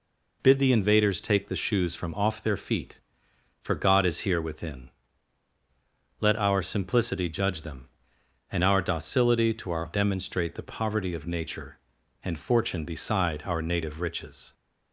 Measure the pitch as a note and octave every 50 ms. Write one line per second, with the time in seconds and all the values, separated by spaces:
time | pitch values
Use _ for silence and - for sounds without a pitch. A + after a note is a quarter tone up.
0 | _ _ _ _ _ _ _ _ - C3 C3+ C3+ C#3 C3 B2+ A2+ F#2 G#2 G#2+ G#2+
1 | G#2+ G2+ F#2 - - - G#2 G2+ - - G2 - - - A2 F#2+ F2+ F2 E2 -
2 | - E2+ E2 G2 G2+ A2 G#2+ - - A2 G2+ F2+ - - A#2 A#2+ A2+ - - _
3 | _ _ _ _ _ _ _ _ _ _ _ _ _ - F#2+ D#2 - G2 F#2+ G2
4 | F#2+ F2+ E2 - - G2 F2+ E2+ D#2+ D#2+ D2+ - - D#2+ C#2 C2 B1+ B1+ _ _
5 | _ _ _ _ _ _ _ _ _ _ _ _ _ _ _ _ _ _ _ _
6 | _ _ _ _ A2 G#2+ G#2 G#2+ G#2 G2+ G2 F#2+ F2 - - G#2 F#2 - - B2
7 | A2 - - - F2+ E2+ D#2 - G2 G2 F2+ D#2 - D#2 C#2 C2 C2+ _ _ _
8 | _ _ _ _ _ _ _ _ _ _ - F2+ F2 G2 G2+ F#2+ F#2 F#2 E2+ D#2+
9 | - - - C3 B2 A#2+ A#2+ A2+ A2+ A2+ G#2+ A2 - F#2+ E2+ D#2+ E2 D#2+ - G2+
10 | G2+ G2+ F#2+ F#2 - - - F#2+ E2+ E2 - - - - - - A2+ A2 G#2 G#2+
11 | F#2 F2+ F2 E2 D2 D#2 F2 E2 E2 - - - C#2 - - _ _ _ _ _
12 | _ _ _ _ - F#2+ E2+ - - - B2 A#2 - - - E2+ D#2 E2 E2 -
13 | - - A2 G2 F2+ E2+ D#2 D2+ - G2 F2 E2 D#2+ D#2+ E2+ E2+ D#2+ D2+ D2 D#2
14 | F2 E2 - - - - - - - - _ _ _ _ _ _ _ _